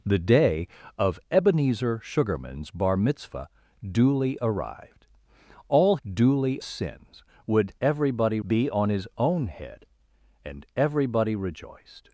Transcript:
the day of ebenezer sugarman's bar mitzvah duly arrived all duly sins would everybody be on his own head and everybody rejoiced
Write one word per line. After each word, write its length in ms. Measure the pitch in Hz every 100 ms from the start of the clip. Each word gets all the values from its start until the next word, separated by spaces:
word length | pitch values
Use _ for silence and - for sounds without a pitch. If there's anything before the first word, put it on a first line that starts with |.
the 140 | 101 98
day 480 | 87 123 143 80 87 - - -
of 220 | 98 85 _
ebenezer 680 | 185 190 160 139 113 123 113
sugarman's 680 | - - 113 76 64 67 78
bar 260 | 85 95 95
mitzvah 520 | 113 - - - 69 _ _ _
duly 540 | 98 101 127 139 131 -
arrived 640 | 117 98 55 - - _ _ _ _ _ - - _
all 300 | 143 190 185 101
duly 540 | 92 123 139 135 131
sins 600 | - - 90 - - - _ _ -
would 260 | 107 98 -
everybody 580 | 135 147 143 117 113 110
be 240 | 98 113 127
on 200 | 101 104
his 180 | 101 95 -
own 300 | 131 175 110
head 380 | - 62 - - _ _ _ _ _
and 220 | 73 71 - -
everybody 580 | 147 147 135 113 110
rejoiced 680 | 107 95 80 - - - - _